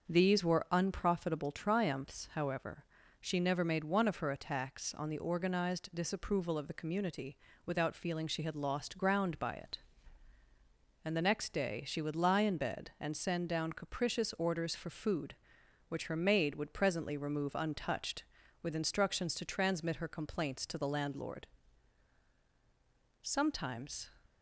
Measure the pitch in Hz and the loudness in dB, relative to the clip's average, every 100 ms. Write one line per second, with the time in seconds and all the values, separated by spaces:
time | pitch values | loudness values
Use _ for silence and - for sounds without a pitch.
0 | - 170 185 202 175 165 - 180 190 - | 6 8 8 8 6 4 4 2 2 2
1 | 175 175 175 160 147 - 202 220 202 135 | 2 2 0 -2 -2 -2 2 4 4 0
2 | 139 - - 160 143 131 - - _ - | -4 -10 -8 -4 -2 -2 -6 -12 _ -20
3 | - _ - 185 180 180 165 160 156 190 | -20 _ -2 2 4 4 2 2 2 2
4 | 226 - 151 139 - 139 135 - - - | 2 2 -2 -2 -4 -2 -2 -6 -8 -4
5 | 151 151 - 175 185 180 180 180 - 170 | -4 -2 -2 0 0 0 0 -2 -6 -6
6 | 165 190 - 202 170 156 139 - 160 185 | -4 -4 0 0 2 -2 -2 -6 -4 -2
7 | 190 - 131 - - - - 175 165 - | -2 -4 -10 -12 -20 -12 -4 2 2 0
8 | 170 160 160 - 156 151 143 143 - - | -4 -2 -2 -2 -4 -2 0 -2 -4 0
9 | 190 202 190 151 120 58 - - - - | 2 4 2 0 -4 -4 -10 -14 -14 -20
10 | - - - - - - - _ _ _ | -20 -20 -20 -20 -20 -20 -20 _ _ _
11 | 160 165 180 - - 160 123 113 139 - | -2 2 2 0 -2 -2 -2 -4 -6 -4
12 | 151 156 180 196 214 175 120 - - - | -2 2 4 6 4 2 -2 -4 -10 -8
13 | 147 156 - 175 170 165 160 - - - | -6 -4 -2 0 0 0 -2 -6 -10 -2
14 | 240 - 220 - 165 170 165 - 165 - | 0 0 -2 0 0 0 -2 -4 -8 -2
15 | 214 170 151 - _ - - _ _ 165 | 0 0 -2 -14 _ -20 -20 _ _ -6
16 | - 160 180 208 147 147 147 - 196 170 | -4 0 4 6 4 0 -8 2 2 2
17 | - 147 147 147 143 - 156 147 - 147 | -2 -2 -2 0 0 0 -2 -2 -2 -2
18 | - - - - - _ 165 156 160 - | -4 -8 -12 -20 -20 _ -4 -2 -2 2
19 | 196 - 175 - 170 - 190 180 170 156 | 2 2 -2 -4 -6 0 2 2 -2 -2
20 | 165 - 151 - 151 131 - 165 143 147 | -6 -6 -6 -2 -2 -2 -6 -2 0 0
21 | 143 135 117 - - - - _ _ _ | -2 -4 -6 -8 -14 -20 -20 _ _ _
22 | _ _ _ _ _ _ _ _ _ _ | _ _ _ _ _ _ _ _ _ _
23 | _ _ - - 302 - 139 117 143 - | _ _ -4 2 2 2 -4 -4 -8 -10
24 | - - _ _ | -12 -18 _ _